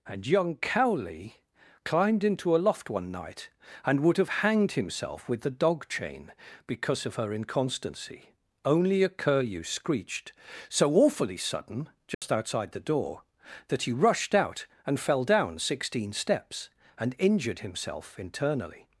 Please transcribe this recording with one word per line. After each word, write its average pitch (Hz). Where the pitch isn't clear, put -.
And 98
young 175
Cowley 165
climbed 196
into 185
a 170
loft -
one 92
night 90
and 139
would 165
have -
hanged 208
himself -
with 120
the 143
dog 160
chain 71
because -
of 117
her 107
inconstancy, -
only 180
a 185
curlew 131
screeched -
"so 147
awfully 185
sudden" 107
just -
outside 110
the 98
door 92
that -
he 123
rushed 180
out 170
and 139
fell 135
down 127
sixteen 113
steps -
and 127
"injured 185
himself 82
internally". 104